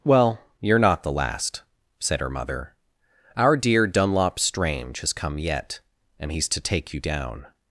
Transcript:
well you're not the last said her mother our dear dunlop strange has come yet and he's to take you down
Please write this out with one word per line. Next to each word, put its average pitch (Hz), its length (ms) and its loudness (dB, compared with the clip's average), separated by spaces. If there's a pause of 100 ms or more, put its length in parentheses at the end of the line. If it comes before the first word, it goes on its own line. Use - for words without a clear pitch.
well 123 360 4 (200)
you're 110 200 4
not 98 240 4
the 76 80 -4
last 69 500 -4 (380)
said - 220 -2
her 65 80 -6
mother 65 440 -8 (640)
our 131 180 4
dear 113 320 2
dunlop 95 520 2
strange 71 640 -2
has - 120 -4
come 73 240 -6
yet 78 420 -6 (400)
and 76 120 -8
he's 80 180 -4
to - 100 -4
take - 340 -4
you 73 60 -6
down 67 460 -8 (240)